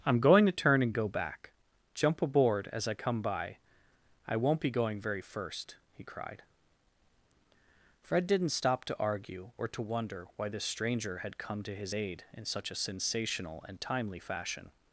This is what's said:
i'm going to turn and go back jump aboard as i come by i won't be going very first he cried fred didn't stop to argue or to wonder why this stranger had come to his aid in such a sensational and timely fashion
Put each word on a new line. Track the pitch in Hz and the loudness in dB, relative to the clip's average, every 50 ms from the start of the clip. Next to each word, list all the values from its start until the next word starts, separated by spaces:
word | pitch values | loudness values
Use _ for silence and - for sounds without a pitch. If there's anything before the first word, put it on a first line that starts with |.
| - | 4
i'm | 151 123 117 | 4 4 6
going | 123 143 180 202 214 | 8 10 10 10 10
to | 196 | 6
turn | 175 - - 147 139 135 | 4 4 4 6 6 6
and | 127 117 107 | 4 2 2
go | 117 110 | 0 -2
back | 101 - 95 87 76 - - - - _ _ _ _ _ _ _ _ _ | 0 0 -2 -4 -4 -6 -12 -18 -20 _ _ _ _ _ _ _ _ _
jump | - - 151 160 - | 2 2 2 4 2
aboard | 175 143 135 143 135 117 104 101 95 - | -2 2 6 6 6 6 4 2 -2 -4
as | - 113 104 | -6 -4 -2
i | 113 107 | -2 -4
come | - - 123 120 113 | -2 -2 -2 0 0
by | 101 104 98 85 85 85 - _ _ _ _ _ _ _ _ _ _ _ _ _ _ | 0 -2 -2 -2 -4 -6 -10 _ _ _ _ _ _ _ _ _ _ _ _ _ _
i | - 113 | -2 -2
won't | 113 120 139 160 156 | 2 2 2 2 2
be | - 139 | 0 -2
going | 117 123 117 110 107 101 | 0 0 0 0 -2 -4
very | 104 110 101 95 | -4 -4 -4 -4
first | - - - 110 95 80 - - - - - - _ _ _ | -6 -8 -8 -6 -6 -6 -8 -10 -12 -12 -16 -20 _ _ _
he | - - | -16 -16
cried | - - - - - - - - _ _ _ _ _ _ _ _ _ _ _ _ _ _ _ _ _ _ _ _ _ _ _ _ _ _ _ _ _ _ _ | -12 -10 -10 -8 -10 -10 -12 -18 _ _ _ _ _ _ _ _ _ _ _ _ _ _ _ _ _ _ _ _ _ _ _ _ _ _ _ _ _ _ _
fred | _ - 165 180 180 | _ 0 2 2 4
didn't | 180 202 190 180 156 | 4 2 4 4 2
stop | - - - 127 127 - - | 0 2 2 2 2 2 -2
to | - - - | -8 -2 0
argue | 107 107 107 101 95 - 92 92 92 113 _ | 0 0 0 -2 -4 -10 -10 -10 -12 -14 _
or | - 117 113 | -6 -6 -4
to | - - | -4 -6
wonder | 113 104 113 117 113 101 98 90 87 - _ | -4 -2 -2 -2 -2 -4 -6 -10 -12 -12 _
why | - 107 104 | -6 -4 -4
this | 107 104 - | -4 -4 -6
stranger | - - - 107 117 123 117 107 101 90 90 | -6 -4 -2 0 0 0 0 -2 -4 -6 -6
had | - 107 - | -8 -8 -8
come | - - - 107 104 98 | -10 -8 -6 -6 -6 -4
to | - 101 | -6 -6
his | 101 104 92 | -6 -6 -4
aid | 101 104 104 95 87 82 - - | -4 -4 -4 -4 -6 -10 -14 -16
in | - 113 107 | -16 -10 -8
such | - - 104 - - | -6 -6 -6 -6 -8
a | - | -6
sensational | - - - 98 95 - - - 113 113 110 - - 92 80 80 76 - | -6 -6 -6 -4 -4 -4 -2 -2 -2 -2 -2 -4 -6 -6 -8 -10 -12 -12
and | - 98 - | -14 -12 -12
timely | - - 127 127 117 104 92 85 | -6 -4 -2 -2 -2 -4 -6 -8
fashion | - - 95 87 87 - - - - 50 _ _ _ _ | -8 -6 -6 -6 -6 -8 -8 -10 -12 -18 _ _ _ _